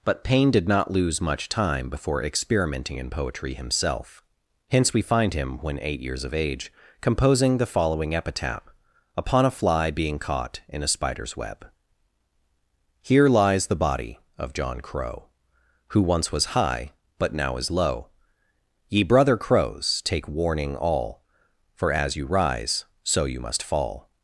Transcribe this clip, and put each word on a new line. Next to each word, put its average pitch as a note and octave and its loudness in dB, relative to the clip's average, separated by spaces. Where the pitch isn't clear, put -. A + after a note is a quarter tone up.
But - 0
Paine C3+ 4
did G2 2
not G2+ 2
lose F2+ 0
much D2+ -2
time C#2+ -2
before C#2 -4
experimenting D2 -2
in C2 -8
poetry C2 -6
himself. - -4
Hence B2+ 4
we A2 4
find A2+ 2
him, C2 -4
when D2 -4
eight D2 -4
years B1+ -6
of C2 -6
age, D2+ -4
composing C3 4
the B2 0
following D#2+ 0
epitaph, D2 -6
upon C3 2
a C3 4
fly D#2+ 2
being D2+ -2
caught C2 -6
in D2 -6
a C#2+ -2
spider's - -4
web: G#1+ -10
"Here C#3 6
lies G2 4
the E2 0
body B1 -2
of C#2 -8
John B1+ -4
Crow, - -8
Who G#2+ 2
once E2+ 2
was - -2
high, C2+ 0
but F2+ 0
now C2 -2
is B1+ -6
low; D2 0
Ye G#2 2
brother B2 6
Crows - 0
take - -2
warning D2 -2
all, C2 -2
For E2 0
as C#2+ 0
you C#2+ -6
rise, C2+ -2
so D#2 0
you B1+ -6
must A#1 -6
fall." A#1+ -4